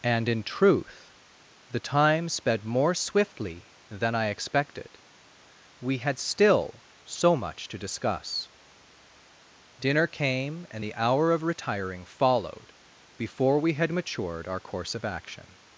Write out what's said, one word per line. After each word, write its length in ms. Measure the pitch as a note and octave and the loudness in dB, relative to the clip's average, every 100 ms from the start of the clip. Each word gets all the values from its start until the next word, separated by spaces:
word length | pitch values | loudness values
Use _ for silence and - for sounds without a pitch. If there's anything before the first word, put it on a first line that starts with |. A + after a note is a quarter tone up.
And, 240 | B2 A#2 A#2 | 2 2 2
in 160 | A2+ | 0
truth, 680 | - - G3 B2 - - - - - - - - - | -2 4 6 6 0 -18 -20 -20 -20 -20 -20 -20 -8
the 100 | A#2+ | -6
time 480 | - C#3+ D3+ D#3+ E3+ | 0 4 4 4 -2
sped 380 | - - A2+ | -2 0 -2
more 300 | A2 B2 D3+ | 0 0 2
swiftly 720 | F3 - G3+ G#3 - G2+ E2+ - - - | 0 0 0 0 -2 -8 -8 -16 -20 -16
than 260 | G2+ A#2 | -4 -2
I 140 | A#2 G#2+ | 0 -2
expected; 680 | G#2 - C#3+ D3 - - - - - - - - - - - | -2 0 0 -2 -10 -16 -20 -20 -20 -20 -20 -20 -20 -20 -8
we 200 | B2+ C3 | -4 0
had 180 | C3 C#3 | -2 -2
still 680 | - - G#3 C#3 D#2 - - - | -6 4 6 6 2 -8 -20 -20
so 320 | - - F3 | -14 2 4
much 320 | D#3 F2 - - | 4 -2 -8 -12
to 100 | G2 | -10
discuss. 720 | F#2+ - A#2+ F#2 - - - - - - - - - - - - - - - - | -8 -4 -2 -2 -6 -10 -10 -18 -20 -20 -20 -20 -20 -20 -20 -20 -20 -20 -20 -4
Dinner 280 | C3 D3 E3 | 0 0 0
came 580 | - C#3 C3 C#3 E3 F3 | -2 -2 -2 -4 -10 -12
and 120 | A2 | -10
the 140 | G#2+ | -8
hour 380 | A#2 A#2 C#3 E3 | -2 2 2 2
of 100 | E3 | 2
retiring 600 | E3 E3+ - G2+ F#2+ F2+ | -2 -4 -4 -4 -4 -8
followed 680 | F2 - C3 B2+ E2 - - - - - - - | -14 0 4 4 0 -12 -20 -20 -20 -20 -20 -8
before 420 | A2+ - C3 D3 | -8 2 4 4
we 140 | E3 | 2
had 180 | C#3+ E3 | 0 -2
matured 560 | F3 - - F2+ E2 F2 | -2 -4 -4 -4 -4 -6
our 140 | F#2 | -6
course 340 | - F#2 F2 | -6 -8 -6
of 80 | A2+ | -6
action. 540 | G#2+ F2 - - - - - | -6 -6 -10 -16 -18 -20 -20